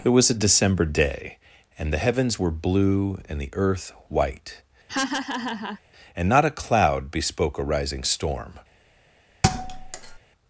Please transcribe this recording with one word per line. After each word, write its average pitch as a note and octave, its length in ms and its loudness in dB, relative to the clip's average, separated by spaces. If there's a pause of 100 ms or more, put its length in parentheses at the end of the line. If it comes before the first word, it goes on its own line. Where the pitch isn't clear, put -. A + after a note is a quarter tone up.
It B2+ 60 4
was B2 220 6
a - 20 2
December G2 520 4
day, D2 520 -2 (400)
and D#2 160 -2
the D#2 60 0
heavens A#2+ 420 0
were F2+ 140 0
blue G2 760 2
and D2 140 -6
the C2+ 120 -6
earth F#2+ 400 -2 (160)
white, - 520 -4 (1500)
and F2 140 0
not C#3 160 6
a D3+ 60 0
cloud D2 600 0
bespoke D#2 460 -2
a D#2 60 -4
rising C#2+ 420 -4
storm. - 540 -4 (1900)